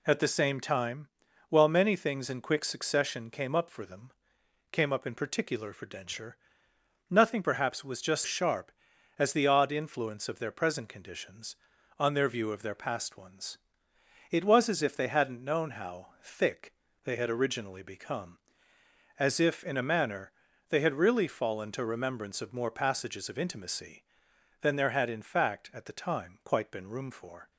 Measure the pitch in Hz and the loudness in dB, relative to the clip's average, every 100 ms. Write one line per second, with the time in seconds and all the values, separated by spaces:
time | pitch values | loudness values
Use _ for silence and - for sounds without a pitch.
0 | - 147 147 - 143 135 - 139 120 139 | 4 4 4 2 2 0 0 0 0 -6
1 | 147 _ _ _ _ 156 151 165 208 196 | -14 _ _ _ _ 8 8 6 4 2
2 | 156 139 127 127 - 151 - - - 143 | -2 -4 -6 -8 0 0 0 -4 0 2
3 | 139 127 113 - 131 160 170 - 98 92 | 2 -4 -10 -6 0 0 -2 -10 -12 -14
4 | 123 _ _ _ _ _ _ - 147 135 | -18 _ _ _ _ _ _ 0 2 0
5 | 135 117 143 - - 117 107 95 104 98 | -4 -6 -4 -4 -2 -4 -6 -12 -14 -12
6 | 90 - 113 - _ _ _ _ _ _ | -10 -12 -12 -18 _ _ _ _ _ _
7 | _ 180 226 226 165 127 135 - 135 123 | _ 4 4 2 0 2 0 -2 -8 -6
8 | - 156 - - 175 104 - _ _ _ | -2 0 -2 0 0 0 -6 _ _ _
9 | _ - 143 156 139 143 139 147 156 - | _ -2 0 4 6 6 4 0 -6 -6
10 | 113 104 - - 113 - 160 147 113 104 | -6 -4 -8 -6 -8 0 -2 0 -8 -16
11 | 95 87 - 101 113 - _ _ _ - | -12 -12 -12 -14 -14 -14 _ _ _ 0
12 | 147 143 139 120 107 104 107 101 135 117 | 2 4 2 2 -2 -2 -6 -6 -4 -4
13 | - - 92 95 - - _ _ _ _ | -6 -10 -20 -12 -12 -12 _ _ _ _
14 | _ _ - 170 190 233 226 165 143 - | _ _ -4 0 8 8 8 2 0 0
15 | 127 147 135 120 131 165 160 110 92 90 | 2 2 2 -2 -2 -2 -2 -6 -10 -10
16 | - _ - - 160 - - _ _ _ | -16 _ -20 0 0 0 -20 _ _ _
17 | - 120 120 117 135 127 101 92 92 95 | -6 -2 -2 0 0 -2 -8 -14 -14 -16
18 | - 127 87 87 _ _ _ _ _ _ | -8 -8 -8 -20 _ _ _ _ _ _
19 | _ - 139 131 165 - 185 135 127 170 | _ 0 2 4 2 2 -6 -4 0 0
20 | 127 98 95 _ _ _ _ 151 151 139 | 0 -4 -12 _ _ _ _ 2 2 4
21 | 190 240 165 - 117 107 107 104 113 113 | 4 4 0 0 -2 0 -4 -4 -2 -2
22 | 131 123 104 - 110 123 120 - 135 131 | -2 -4 -6 -6 -6 -4 -4 0 -2 0
23 | - 98 - 117 175 113 90 - 90 - | -6 -8 -8 -4 -6 -6 -6 -8 -8 -20
24 | _ _ _ _ _ _ 151 143 135 131 | _ _ _ _ _ _ 0 2 2 2
25 | 120 110 - 175 131 101 - 123 - - | 0 -2 -2 0 0 -2 -12 -14 -14 -10
26 | - 143 90 92 - 117 107 101 95 120 | -4 -4 -6 -16 -2 -2 0 -10 -8 -8
27 | 135 - 87 85 - | -8 -12 -16 -18 -20